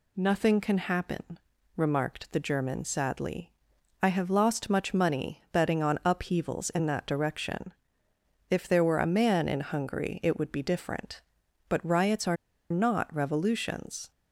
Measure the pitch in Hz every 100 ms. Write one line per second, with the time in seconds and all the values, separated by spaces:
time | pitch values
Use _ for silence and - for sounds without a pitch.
0 | _ - 190 202 220 208 - 190 - 180
1 | - - - 170 _ _ _ - 156 143
2 | 123 - - 160 - 139 131 - - -
3 | 135 - 139 - 170 _ _ _ _ _
4 | 190 185 180 196 220 226 - 196 - 185
5 | 180 135 - - _ 175 160 160 151 151
6 | 175 180 - 175 - - 190 175 156 143
7 | - 143 151 - - - - _ _ _
8 | _ _ _ _ _ 180 - 175 165 160
9 | 160 190 233 180 151 139 151 151 135 -
10 | 147 - 170 156 151 143 139 180 - -
11 | - - _ _ _ _ _ 165 160 170
12 | 196 214 - 170 _ _ _ 170 233 208
13 | - 156 143 151 196 226 - - - -
14 | - _ _